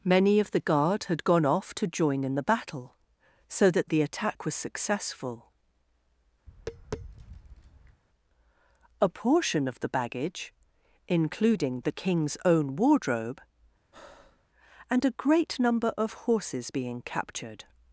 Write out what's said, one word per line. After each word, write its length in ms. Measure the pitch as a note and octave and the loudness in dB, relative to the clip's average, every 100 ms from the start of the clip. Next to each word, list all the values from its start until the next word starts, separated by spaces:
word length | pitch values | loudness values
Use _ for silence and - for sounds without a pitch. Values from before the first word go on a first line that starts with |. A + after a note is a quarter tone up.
Many 360 | F#3 F#3 G3 G#3 | 4 4 6 4
of 100 | G3+ | 2
the 160 | F3 | -2
guard 380 | - D3+ D#3 G#3 | 2 2 2 0
had 180 | - D#3+ | -2 -2
gone 220 | - E3+ | 4 4
off 300 | D3 F3 - | 4 2 -2
to 100 | - | -6
join 380 | G3 - D#3 C#3 | -6 0 0 0
in 100 | C3+ | -2
the 80 | C#3 | -2
battle, 540 | C3+ A3+ - C3+ B2+ _ _ _ _ _ _ | 0 -2 -2 -14 -14 _ _ _ _ _ _
so 220 | - G3 | 2 4
that 200 | F3 - | 4 2
the 120 | D#3 | 0
attack 460 | C#3+ - G#3+ - | 0 -2 -6 -4
was 100 | - | -8
successful, 960 | - A2+ - - G3+ - - C3 A2+ _ _ _ _ _ _ _ _ _ _ - - - - - - - - - - - - - - - _ _ _ _ _ _ _ _ _ _ _ | -8 -10 -10 -4 -4 -4 -10 -10 -10 _ _ _ _ _ _ _ _ _ _ -20 -12 -12 -12 -12 -10 -10 -18 -18 -18 -18 -20 -20 -20 -20 _ _ _ _ _ _ _ _ _ _ _
a 80 | F#3+ | 0
portion 640 | - A#3 E4 - D#3 C3 | 0 2 2 2 -2 -2
of 100 | - | -4
the 100 | B2 | -4
baggage, 640 | C3+ A#2+ B2 D#3+ - - _ _ _ _ _ - | -2 -4 -4 -6 -6 -16 _ _ _ _ _ -2
including 720 | F3 D#3 - A3 G#3 C3+ B2+ | 0 0 2 2 2 0 -2
the 140 | D3 | -6
king's 420 | - F#3 F3 D3+ - | -4 -2 0 0 0
own 320 | F#3 E3 C#3+ C#3 | 2 4 2 0
wardrobe, 680 | B3+ D4+ - A#2 A2+ C#3 - _ _ _ _ - - - - _ _ _ _ - - | 4 4 2 -2 -4 -10 -18 _ _ _ _ -20 -20 -20 -20 _ _ _ _ -20 -2
and 160 | B3+ | 0
a 60 | C4+ | 0
great 480 | - C4+ E4 - - | 0 2 2 2 0
number 300 | A#3+ A#3 A3+ - | 0 2 -2 -2
of 300 | F#3 - - | -6 -4 0
horses 440 | A3+ - C3 A#2+ | 0 -2 -8 -6
being 320 | C#3 B2 A#2+ | -6 -6 -8
captured. 640 | - - - - A#2 G#2+ - _ _ | -6 -6 -6 -10 -14 -16 -20 _ _